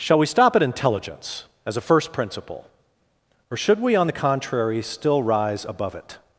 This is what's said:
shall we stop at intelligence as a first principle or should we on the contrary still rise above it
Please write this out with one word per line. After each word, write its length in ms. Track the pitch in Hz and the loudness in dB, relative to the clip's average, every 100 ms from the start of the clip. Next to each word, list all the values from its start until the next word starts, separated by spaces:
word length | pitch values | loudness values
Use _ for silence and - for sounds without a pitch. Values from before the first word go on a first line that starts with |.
shall 160 | - 156 | 4 2
we 80 | |
stop 300 | 156 - 247 | 4 4 4
at 80 | - | 4
intelligence 800 | 143 - 135 101 - 78 - - - _ | 0 0 0 0 -6 -14 -14 -14 -16 _
as 140 | - 110 | -8 -8
a 20 | |
first 320 | - 160 - | 2 2 2
principle 540 | - 104 - - 78 - _ _ _ _ _ _ _ _ | -8 -8 -8 -14 -16 -16 _ _ _ _ _ _ _ _
or 40 | |
should 240 | 120 - 208 | -4 2 2
we 160 | 247 | 2
on 120 | 208 | 2
the 80 | 170 | 2
contrary 720 | - 143 135 - 123 110 113 | 0 0 0 -2 -2 0 -2
still 400 | 107 - 151 147 | -6 -4 0 2
rise 420 | 113 110 107 104 | 2 2 0 -4
above 300 | - 95 98 | -8 -6 -6
it 240 | 85 - - _ | -8 -16 -20 _